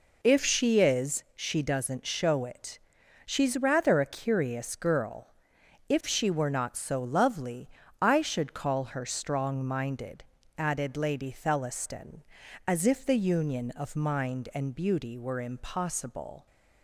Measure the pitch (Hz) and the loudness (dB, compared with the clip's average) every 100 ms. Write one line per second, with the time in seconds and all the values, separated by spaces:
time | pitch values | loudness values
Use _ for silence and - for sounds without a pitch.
0 | _ _ 226 277 - - 240 220 165 127 | _ _ 4 4 4 2 4 6 6 4
1 | 139 - _ - - 160 139 135 131 127 | 0 -4 _ -10 -2 -2 0 -2 -2 -6
2 | - - 175 143 123 - - - _ _ | -6 0 2 2 0 -10 -16 -18 _ _
3 | _ - - - 269 247 269 302 330 160 | _ -20 -6 2 2 2 2 4 6 4
4 | 139 - - 214 131 117 - - 170 156 | 4 -4 0 2 2 -2 -8 -4 2 2
5 | 107 - - _ _ _ _ _ _ 311 | 0 -8 -18 _ _ _ _ _ _ 0
6 | - - 214 156 147 139 123 - - 135 | 0 0 0 2 0 0 -2 -6 -4 -4
7 | 123 156 262 196 123 120 131 - - _ | 0 2 2 0 -8 -10 -14 -20 -20 _
8 | 202 294 311 - 147 - 143 135 131 135 | 2 2 2 -2 -2 -2 -2 -2 -2 -8
9 | 123 - - 139 135 135 131 131 135 135 | -8 -8 -2 -2 0 -2 -2 -2 -4 -6
10 | 113 - - _ _ - 156 143 143 135 | -10 -14 -20 _ _ -4 -2 0 -2 -2
11 | 151 143 135 - 160 147 123 - - - | -2 -2 -6 -4 0 0 0 -8 -8 -10
12 | - 165 - - - - - 170 202 269 | -12 -18 -20 -20 -20 -8 -2 4 4 2
13 | - 254 185 175 151 127 123 - 143 151 | 2 2 4 2 2 -2 -4 -6 -6 -2
14 | 151 143 127 127 120 143 139 127 185 175 | 0 0 -2 -4 -6 -4 -6 -2 0 0
15 | 117 120 123 127 123 127 - 185 180 - | -2 -8 -4 -4 -4 -8 -6 -4 -4 -6
16 | 135 - 69 - _ _ _ _ | -8 -10 -12 -14 _ _ _ _